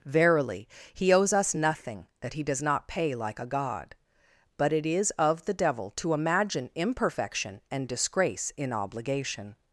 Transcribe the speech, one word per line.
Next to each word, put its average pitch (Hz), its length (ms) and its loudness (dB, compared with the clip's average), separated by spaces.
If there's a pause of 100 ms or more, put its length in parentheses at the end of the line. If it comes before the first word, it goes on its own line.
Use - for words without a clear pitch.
Verily 139 600 4 (260)
he 185 200 4
owes 196 200 6
us 202 220 2
nothing 156 520 -2 (140)
that 120 120 -8
he 151 100 -6
does 139 180 -2
not 147 260 0
pay 160 280 -2
like 110 240 -6
a 123 60 -8
God; 123 500 -6 (640)
but 147 160 4
it 156 140 2
is 180 240 2
of 160 340 2
the 208 80 -2
devil 123 420 0
to 165 180 0
imagine 165 600 0
imperfection 165 840 -2 (100)
and 135 160 -4
disgrace 123 680 -2
in 135 160 -4
obligation. 113 840 -4 (160)